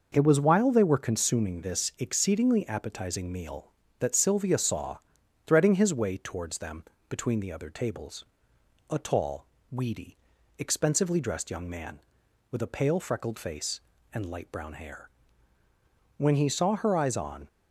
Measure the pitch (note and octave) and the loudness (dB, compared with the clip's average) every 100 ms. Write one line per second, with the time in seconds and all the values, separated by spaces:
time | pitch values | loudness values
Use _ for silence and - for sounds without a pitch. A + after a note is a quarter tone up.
0 | _ C#3+ D3 C#3+ D3 F3 B3+ A#3 F#3+ C#3 | _ 4 6 6 6 6 6 4 4 4
1 | - A2 - A#2+ G2+ F2 F2+ F2 - - | 2 0 2 2 0 -2 -4 -4 -4 -6
2 | B2+ - - G3+ B3 A3+ F3+ G#2+ A2 - | -4 0 2 4 4 2 0 -6 -6 -6
3 | F#2 F#2+ F2+ F2+ D#2+ D2 - _ _ _ | -6 -6 -6 -8 -8 -12 -14 _ _ _
4 | B2 - - G3+ G3 D3+ - E2 C#2 - | 0 2 2 2 2 2 2 -2 -4 -10
5 | _ _ _ _ - D#3+ F#3+ F#3 G#3+ C3+ | _ _ _ _ 4 6 8 6 4 2
6 | G2+ F#2+ - F#2 E2+ - D#2+ D#2 - _ | -2 -2 -8 -8 -8 -8 -10 -12 -16 _
7 | _ - B2 A2+ G2 D#2+ D#2 - A#2+ F2+ | _ -4 -2 -2 -2 -8 -12 -4 -4 -4
8 | D2 - - _ _ _ _ _ _ D3+ | -12 -16 -18 _ _ _ _ _ _ -6
9 | - A#2 D2 C#2 _ _ _ B2+ B2 G#2 | 0 0 0 -8 _ _ _ -4 -4 -4
10 | - _ _ _ _ - - - D3+ D3 | -10 _ _ _ _ -12 -6 0 2 2
11 | F3+ F3 A#2 D#2+ - E2 F2 E2+ D2 - | 2 0 0 -4 -6 -8 -6 -8 -10 -14
12 | _ _ _ _ _ B2 A2+ - C#3 F3 | _ _ _ _ _ -6 -6 -2 0 0
13 | - A#2 A#2 A2 F2+ D2+ - - _ _ | -2 -4 -4 -6 -10 -8 -8 -10 _ _
14 | _ A#2+ F2+ F2 - E2+ D#2 D#2 D#2 C#2+ | _ -8 -6 -8 -10 -10 -10 -12 -14 -16
15 | - _ _ _ _ _ _ _ _ _ | -20 _ _ _ _ _ _ _ _ _
16 | _ - D3 C#3+ C#3+ - F3+ G#3+ A3 F3 | _ -2 2 2 0 0 0 0 0 0
17 | C#3 A2 D2 C#2+ D2 _ _ | 0 -2 -6 -10 -18 _ _